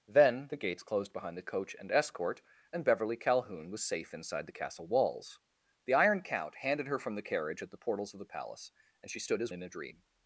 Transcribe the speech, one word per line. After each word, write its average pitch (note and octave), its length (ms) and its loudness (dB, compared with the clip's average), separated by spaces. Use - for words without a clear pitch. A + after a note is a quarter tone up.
Then C3 400 8
the C#3+ 100 -6
gates F2 260 -4
closed G2+ 300 0
behind E2+ 240 -6
the F#2 60 -8
coach G2 360 -4
and F#2+ 120 -8
escort, A2+ 500 0
and E3+ 100 -4
Beverly A2+ 340 4
Calhoun G#2+ 520 0
was G#2 140 -6
safe - 300 -4
inside D#2+ 340 -6
the - 40 -12
castle - 360 -8
walls. G2+ 520 0
The B2+ 80 2
"Iron F#3 280 6
Count" F#2+ 340 -6
handed C3+ 320 -2
her C#3 120 0
from A2 160 -4
the G#2 60 -4
carriage E2+ 400 -2
at F#2 100 -10
the G2 60 -16
portals G2+ 360 -2
of G2+ 60 -14
the G2 60 -10
palace, B1 460 -10
and - 100 -14
she A2+ 80 -8
stood G#2+ 220 0
as A#2 120 -4
in F2+ 100 -10
a F2+ 80 -10
dream. D2 340 -12